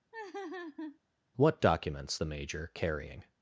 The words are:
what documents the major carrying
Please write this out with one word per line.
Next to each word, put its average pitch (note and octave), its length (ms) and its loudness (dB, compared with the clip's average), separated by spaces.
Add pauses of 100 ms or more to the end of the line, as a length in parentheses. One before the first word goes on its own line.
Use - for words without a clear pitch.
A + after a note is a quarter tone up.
(1400)
what D3+ 220 6
documents D2+ 580 2
the E2 120 -2
major D2+ 480 -6
carrying D#2 480 -2 (180)